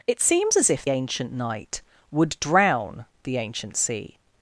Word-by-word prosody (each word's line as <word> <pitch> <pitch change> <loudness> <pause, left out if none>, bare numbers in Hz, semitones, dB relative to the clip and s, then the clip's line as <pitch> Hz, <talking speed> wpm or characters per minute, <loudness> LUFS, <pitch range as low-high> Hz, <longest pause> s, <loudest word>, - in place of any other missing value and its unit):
It 485 - -1
seems 405 +5 +4
as 365 - +6
if 140 - -1
ancient 130 -2 -3
night 115 -4 -7 0.3
Would 155 0 0
drown 145 - +2 0.2
the 130 -1 -4
ancient 110 -3 -7
sea. - - -2
130 Hz, 150 wpm, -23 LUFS, 120-190 Hz, 0.3 s, as